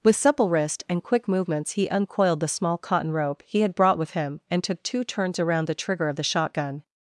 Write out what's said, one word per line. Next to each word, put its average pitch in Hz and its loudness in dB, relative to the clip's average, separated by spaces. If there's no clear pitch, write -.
With 220 6
supple 277 2
wrist 156 0
and 175 0
quick 240 0
movements 175 0
he 196 0
uncoiled 190 2
the 156 -2
small 170 -2
cotton 160 -2
rope 151 -2
he 208 0
had 196 0
brought 190 4
with 160 -4
him 147 -4
and 175 0
took 180 -4
two 247 -4
turns 185 -4
around 165 0
the 156 -2
trigger 170 -2
of 143 -4
the 151 -4
shotgun. 147 -2